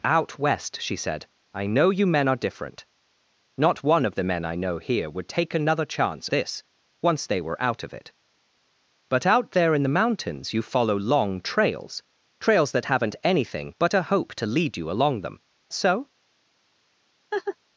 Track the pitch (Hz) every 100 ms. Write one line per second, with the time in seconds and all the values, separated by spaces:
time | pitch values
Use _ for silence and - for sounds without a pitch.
0 | 127 143 - - 143 101 - - - 98
1 | 92 78 - _ _ 98 101 113 180 190
2 | 196 156 135 131 98 - 69 - - _
3 | _ _ _ _ _ - 151 - 139 165
4 | 117 95 92 90 82 85 92 82 - 117
5 | 78 82 90 - 170 165 151 160 151 -
6 | 113 78 - 143 - - _ _ _ _
7 | 170 156 - 98 80 82 123 117 - -
8 | - _ _ _ _ _ _ _ _ _
9 | _ 127 180 226 196 180 165 151 135 160
10 | 233 220 - 71 - 110 - 131 113 101
11 | 101 143 101 92 - - 196 80 - -
12 | _ _ _ _ - 202 143 127 - 131
13 | 110 - 170 185 117 82 73 - 170 196
14 | 165 196 - - 107 117 - 90 78 98
15 | 147 120 78 50 _ _ _ - 190 196
16 | 285 _ _ _ _ _ _ _ _ _
17 | _ _ _ 415 - - _